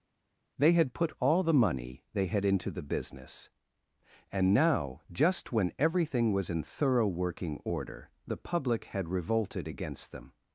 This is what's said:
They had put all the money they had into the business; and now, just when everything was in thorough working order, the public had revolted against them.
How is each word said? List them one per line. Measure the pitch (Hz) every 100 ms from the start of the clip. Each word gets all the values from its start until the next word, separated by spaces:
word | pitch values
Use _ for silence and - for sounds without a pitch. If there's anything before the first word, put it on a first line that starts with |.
| _ _ _ _ _ -
They | 151
had | 170 139
put | - 165 -
all | 131 175
the | 165 147
money | 104 67 62 65 _
they | 101 92
had | 101
into | 98 98 104
the | 85
business; | 73 80 73 69 65 - - _ _ _ _ _ _ - _
and | 98 92
now, | 110 165 113 69 65 -
just | 87 160 185 -
when | 117 90 -
everything | 156 175 160 123 117
was | 98 90
in | 85
thorough | 73 - 139 127 107
working | 87 90 - 85 73
order, | - 85 65 58 - _ -
the | 104
public | - 170 127 117 -
had | 101 82
revolted | 92 85 113 101 98 80
against | - 82 69 -
them. | 69 62 _ _